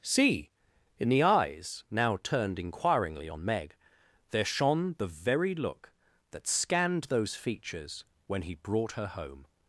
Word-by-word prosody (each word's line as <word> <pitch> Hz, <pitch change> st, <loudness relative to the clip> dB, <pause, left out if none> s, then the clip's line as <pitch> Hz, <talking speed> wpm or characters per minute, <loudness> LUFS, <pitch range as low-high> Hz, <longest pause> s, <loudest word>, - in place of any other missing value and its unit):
See! 270 Hz, +1 st, +4 dB, 0.5 s
In 120 Hz, -, 0 dB
the 130 Hz, +2 st, +6 dB
eyes, -, -, +3 dB
now 115 Hz, -1 st, +2 dB
turned 100 Hz, -2 st, -1 dB
inquiringly 80 Hz, -3 st, 0 dB
on 80 Hz, +1 st, -11 dB
Meg, 105 Hz, -8 st, -3 dB, 0.5 s
there 110 Hz, -2 st, +1 dB
shone 155 Hz, -, +2 dB
the 100 Hz, -10 st, -4 dB
very 125 Hz, -, 0 dB
look 160 Hz, -, -6 dB, 0.4 s
that -, -, -11 dB
scanned 175 Hz, -2 st, +3 dB
those 110 Hz, -6 st, 0 dB
features 85 Hz, -10 st, -7 dB, 0.2 s
when 95 Hz, -3 st, -4 dB
he 90 Hz, +2 st, -8 dB
brought 110 Hz, +7 st, -2 dB
her 105 Hz, -2 st, -5 dB
home! 70 Hz, -9 st, -11 dB
105 Hz, 145 wpm, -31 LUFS, 90-140 Hz, 0.5 s, the